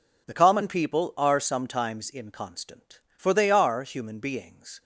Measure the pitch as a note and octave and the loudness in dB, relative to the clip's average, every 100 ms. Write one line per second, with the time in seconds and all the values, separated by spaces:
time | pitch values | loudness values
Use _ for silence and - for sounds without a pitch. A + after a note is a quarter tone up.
0 | _ _ - - F3 G#3 - F#3 D3+ D3+ | _ _ -16 4 6 6 0 -2 -2 -2
1 | F3 - C#3+ C#3+ - C3 B2+ B2+ A#2 A2 | -2 0 2 2 0 -4 -4 -4 -4 -6
2 | G#2 C3+ G#2+ - G2+ F2 - - _ - | -12 -14 -14 -12 -12 -12 -18 -20 _ -20
3 | _ _ F#3 F#3 G3+ G3+ D3+ A#2 C#3 C#3 | _ _ 0 2 4 4 4 0 -6 -10
4 | A2 A2 C3 B2+ - _ - - | -10 -8 -6 -8 -10 _ -20 -20